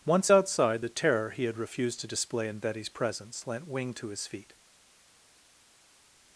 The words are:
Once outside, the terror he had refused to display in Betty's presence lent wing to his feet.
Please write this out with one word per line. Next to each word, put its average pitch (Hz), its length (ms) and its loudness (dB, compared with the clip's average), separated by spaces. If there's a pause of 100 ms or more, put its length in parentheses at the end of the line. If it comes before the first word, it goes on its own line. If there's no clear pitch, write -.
Once 185 260 4
outside, 151 520 6
the 117 100 -4
terror 110 420 2
he 131 140 -2
had 113 120 -2
refused 117 420 -2
to - 80 -10
display 113 400 -4
in 107 120 -6
Betty's 107 300 -4
presence 110 580 -6
lent 131 200 -6
wing 131 280 -4
to 113 140 -10
his 101 180 -10
feet. - 280 -14 (1800)